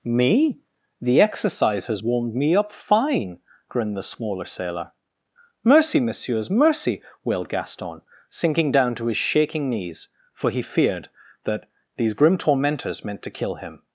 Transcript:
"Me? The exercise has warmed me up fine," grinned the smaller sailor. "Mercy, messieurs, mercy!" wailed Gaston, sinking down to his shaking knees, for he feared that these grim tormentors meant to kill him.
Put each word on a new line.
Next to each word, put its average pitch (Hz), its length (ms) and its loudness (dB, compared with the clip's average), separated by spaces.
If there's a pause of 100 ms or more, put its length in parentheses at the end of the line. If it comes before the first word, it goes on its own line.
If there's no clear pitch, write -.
"Me? 131 540 2 (420)
The 123 220 4
exercise 120 680 0
has 104 160 -4
warmed 120 340 -2
me 143 200 2
up 202 160 0
fine," 208 680 0 (300)
grinned 107 280 -2
the 98 60 -6
smaller 98 420 -4
sailor. 87 480 -8 (720)
"Mercy, 285 360 4
messieurs, 113 500 -2
mercy!" 220 520 2 (220)
wailed 92 240 -2
Gaston, 85 540 -6 (260)
sinking 156 440 0
down 123 240 2
to 117 100 -4
his 113 100 0
shaking 151 540 0
knees, 92 380 -4 (260)
for - 160 -2
he 120 120 -4
feared 104 460 0 (360)
that 107 220 -4 (300)
these 110 180 0
grim 160 220 4
tormentors 143 680 -2
meant 104 180 -6
to - 80 -8
kill 101 240 -6
him. 80 280 -12 (120)